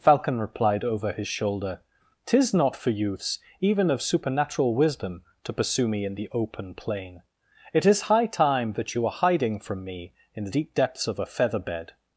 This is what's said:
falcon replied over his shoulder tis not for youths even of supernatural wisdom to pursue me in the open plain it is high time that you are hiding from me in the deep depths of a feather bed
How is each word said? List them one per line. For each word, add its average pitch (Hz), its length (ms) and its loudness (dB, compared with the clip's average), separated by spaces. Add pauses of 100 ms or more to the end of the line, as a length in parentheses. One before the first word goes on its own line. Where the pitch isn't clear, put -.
falcon 139 380 4
replied 107 440 0
over 107 280 -2
his 104 160 -6
shoulder 98 520 -4 (460)
tis 240 300 4
not 143 200 4
for - 140 -2
youths 104 480 -4 (220)
even 196 320 2
of 127 100 0
supernatural 139 720 0
wisdom 110 480 0 (220)
to - 100 -8
pursue 135 340 0
me 104 180 -2
in 98 100 -6
the 104 160 -8
open 107 420 -6
plain 92 480 -10 (500)
it 160 140 2
is 202 160 6
high 226 240 4
time 135 480 2
that - 220 -6
you 120 100 2
are 110 60 2
hiding 135 480 0
from 95 240 -8
me 90 280 -12 (220)
in 107 100 -8
the 98 80 -6
deep 151 260 -2
depths - 320 0
of 104 100 -4
a 98 80 -4
feather 123 320 -2
bed 85 360 -6 (240)